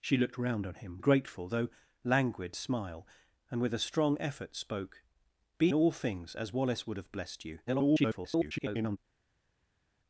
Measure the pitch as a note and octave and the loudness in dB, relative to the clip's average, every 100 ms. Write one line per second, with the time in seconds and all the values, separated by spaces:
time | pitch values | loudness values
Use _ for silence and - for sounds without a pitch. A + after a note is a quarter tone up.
0 | - C3 B2 - B2 A2 G2 - F#2+ F2+ | 2 2 2 0 -2 0 -4 -8 -12 0
1 | C#3 C#3 C3+ - F2+ A#2 A#2+ - _ _ | 6 6 4 -10 -2 -2 -2 -6 _ _
2 | A#2+ C3 B2+ - F2+ - - A#2+ F#2+ E2 | 2 4 2 -2 -8 -8 -4 -2 -2 -10
3 | - - _ _ _ A#2+ A#2+ A2 - E3 | -14 -20 _ _ _ -2 0 -2 -2 2
4 | D3+ D3 D3 - F#2 - - G#2 F#2+ - | 2 2 -2 -6 -10 -10 -6 -6 -6 -12
5 | _ _ _ _ _ _ E3 D3 E3 - | _ _ _ _ _ _ 2 4 2 2
6 | B2 F#2 E2+ - G#2+ B2+ C3 A#2 - G2 | -4 -4 -8 -8 -4 0 0 0 -4 -6
7 | - G2 F2 - D#2+ D#2 - C3 C#3+ D3+ | -6 -8 -8 -10 -10 -10 -2 2 4 6
8 | B2 G#2+ F2+ E3 D3 - G#2+ G#2 A2 G2+ | 4 0 -2 -2 0 -2 -2 0 0 -2
9 | _ _ _ _ _ _ _ _ _ _ | _ _ _ _ _ _ _ _ _ _